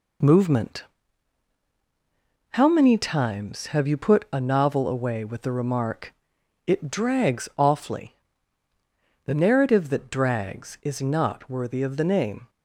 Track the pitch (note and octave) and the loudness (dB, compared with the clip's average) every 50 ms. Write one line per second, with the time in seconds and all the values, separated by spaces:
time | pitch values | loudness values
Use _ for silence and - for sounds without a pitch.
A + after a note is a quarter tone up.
0 | _ _ _ _ C#3+ C#3 D#3 G3 G3+ E3+ C#3+ A2+ G2+ - _ - - _ _ _ | _ _ _ _ 6 6 6 6 6 4 2 0 0 -4 _ -16 -16 _ _ _
1 | _ _ _ _ _ _ _ _ _ _ _ _ _ _ _ _ _ _ _ _ | _ _ _ _ _ _ _ _ _ _ _ _ _ _ _ _ _ _ _ _
2 | _ _ _ _ _ _ _ _ _ _ - - C4 D#4 E4+ E4 C#4 B3+ A#3 G#3+ | _ _ _ _ _ _ _ _ _ _ 0 2 4 4 6 6 6 6 4 4
3 | - - - D3+ B2+ A2+ G2+ G2+ G#2 F#2+ F2 - - - - D3+ C#3 C#3+ D3 C#3+ | 0 -2 -2 -2 0 -2 -2 -6 -8 -10 -10 -12 -12 -4 -2 -2 0 0 -4 -2
4 | - - G#3+ G#3 - _ - C#3 B2+ B2+ C3+ C3+ C#3 C#3+ C3+ C#3 C3 - B2+ B2 | 2 2 2 2 2 _ -6 -4 -2 0 2 2 2 2 2 0 -2 0 -2 -2
5 | A#2+ B2 A#2 A2 A2 G#2+ A#2 A#2+ - C3 B2 B2 A#2+ A#2+ B2+ B2 A#2 A2+ A2 _ | -4 -4 -4 -4 -6 -8 -10 -8 -6 -6 -4 -4 -4 -2 -2 -2 -2 -4 -6 _
6 | - - _ _ _ _ _ _ _ _ _ _ _ - F#3 - - C#3 - G3 | -12 -20 _ _ _ _ _ _ _ _ _ _ _ -2 -2 -2 -2 -10 -6 -4
7 | A3 B3 C4 C4 A#3 D3 B2 A#2 - - _ - C#3+ C#3+ D3 - - - A2 - | -4 -2 0 0 0 0 -2 -2 -8 -12 _ 0 2 2 2 0 -4 -8 -8 -8
8 | - - _ _ _ _ _ _ _ _ _ _ _ _ _ _ _ _ _ _ | -8 -14 _ _ _ _ _ _ _ _ _ _ _ _ _ _ _ _ _ _
9 | _ _ _ _ _ - C#3 D3 E3 G3+ B3 C4+ C#4 C4 A#3+ G3+ E3 C3+ C#3+ - | _ _ _ _ _ -4 -2 2 2 4 4 4 4 4 4 2 2 0 -4 -4
10 | - - - C3 C3+ B2+ B2 A2 G2 F#2+ - - - - - _ _ D3 C3+ - | -4 -6 -2 -2 0 0 0 -2 -4 -6 -10 -14 -16 -18 -20 _ _ -8 -6 -4
11 | C#3 C3+ D3 D#3+ D3 G#2+ - - - - B2+ B2+ B2 A#2 C3 B2+ C3+ C3+ C3+ C#3+ | -4 -2 0 0 0 -2 -2 -6 -12 -10 -8 -6 -6 -4 -4 -4 -4 -4 -2 -2
12 | D#3 F3 G3+ F#3+ C3 G#2 G2 F#2+ - _ _ _ | 0 0 2 0 0 -2 -6 -12 -16 _ _ _